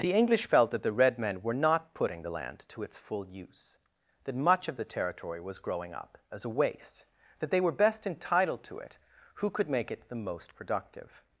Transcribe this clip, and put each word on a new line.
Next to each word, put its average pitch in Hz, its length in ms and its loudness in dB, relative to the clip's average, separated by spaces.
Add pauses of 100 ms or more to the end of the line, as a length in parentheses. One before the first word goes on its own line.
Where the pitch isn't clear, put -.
The 180 120 2
English 233 340 4
felt 123 240 6
that 113 100 -2
the 113 100 0
red 117 280 4
men 98 240 -2
were 117 100 -2
not 156 400 2
putting 87 300 -2
the 85 80 -6
land 71 380 -8
to - 120 -10
its - 160 -10
full 104 300 -8
use, - 500 -16 (460)
that 135 100 -6
much 160 340 2
of 139 80 -6
the 120 80 -6
territory 90 560 -4
was 92 200 -8
growing 87 340 -6
up - 240 -12 (140)
as - 120 -10
a 123 60 -6
waste, - 560 -2 (320)
that 151 140 -4
they 185 100 4
were 180 100 2
best 208 360 2
entitled 175 560 0
to - 160 -10
it - 180 -14 (380)
who 208 160 -2
could 170 180 0
make 123 220 0
it - 180 -8
the 123 60 -8
most 95 400 -8
productive. - 680 -6 (180)